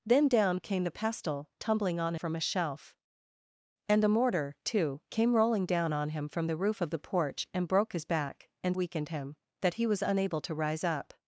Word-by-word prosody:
Then 265 +6 +6
down 205 -8 +4
came 185 0 -2
the 175 - -1
pestle, 155 -9 -3
tumbling 205 -6 0
on 165 0 -1
from 165 0 -3
a - - -4
shelf, 160 -5 -2 0.9
and 210 0 +5
the - - +6
mortar, 200 - +2
too, 155 -10 0
came 230 +2 +3
rolling 220 -4 +4
down 170 -3 +1
on 150 0 -1
him 150 -1 -4
from 165 +2 -2
the 165 -1 -1
roof 200 +4 0
of 175 -4 -1
the 165 - -2
porch 160 -2 -2
and 180 -1 -1
broke 200 +5 +3
his 170 -3 -3
back, 155 -4 -3
and 180 0 0
weakened 175 -4 -2
him 145 -2 -6 0.2
that 180 -3 +2
he 230 0 0
was 210 -3 +1
unable 195 -5 +1
to 160 - -5
rise 155 +2 -1
up. 160 -4 -2
175 Hz, 205 wpm, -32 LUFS, 155-210 Hz, 0.9 s, Then